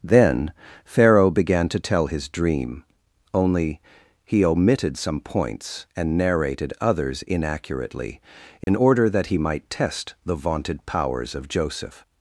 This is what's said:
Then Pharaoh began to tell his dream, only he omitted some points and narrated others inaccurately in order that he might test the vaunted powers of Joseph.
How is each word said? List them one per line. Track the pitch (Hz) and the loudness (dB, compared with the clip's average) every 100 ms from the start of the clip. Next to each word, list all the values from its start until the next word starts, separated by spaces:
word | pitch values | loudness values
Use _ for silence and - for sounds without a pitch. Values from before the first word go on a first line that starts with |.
Then | 85 117 98 62 78 - - - | 4 6 6 2 -4 -8 -20 -20
Pharaoh | - - 113 107 95 | -4 4 6 8 6
began | 85 90 87 85 | 4 2 2 0
to | 95 | -2
tell | - 92 73 | -2 0 0
his | 78 69 | -4 -8
dream, | - 85 73 62 67 _ _ _ _ _ | -2 0 0 -4 -10 _ _ _ _ _
only | 98 92 87 80 78 _ - _ _ | 0 2 2 -2 -4 _ -20 _ _
he | _ 107 | _ 2
omitted | 87 82 95 131 80 65 | 4 4 4 2 -2 -4
some | 90 73 | -6 -6
points | - 101 64 53 - - - - | -4 -4 -4 -8 -12 -16 -14 -6
and | 80 82 | -2 0
narrated | 90 85 71 69 71 - | 2 0 -2 -4 -8 -2
others | 113 82 67 65 | -2 0 -4 -6
inaccurately | - 87 78 76 - 64 60 64 60 - _ - - - | -4 -2 -2 -6 -8 -8 -8 -8 -10 -12 _ -20 -20 -8
in | - | -2
order | 98 127 123 110 | 4 4 4 2
that | 98 92 | 0 0
he | 90 | -2
might | 78 76 _ | 0 -4 _
test | - 113 - - - | -6 -4 -6 -14 -12
the | - | -8
vaunted | 80 80 80 76 76 | -4 -2 -4 -4 -8
powers | - 90 69 64 62 | -6 -4 -2 -4 -8
of | 71 69 | -10 -6
Joseph. | 90 76 - - - _ _ | -4 -4 -6 -14 -16 _ _